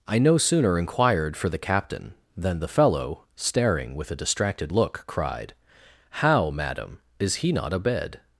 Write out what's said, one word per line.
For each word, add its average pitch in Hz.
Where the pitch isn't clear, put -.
I 110
no 156
sooner 113
inquired 85
for 95
the 87
captain, -
than 90
the 80
fellow, -
staring 78
with 76
a 82
distracted 90
look, 98
cried, 58
"How, 135
madam, 67
is 98
he 175
not 90
abed?" 98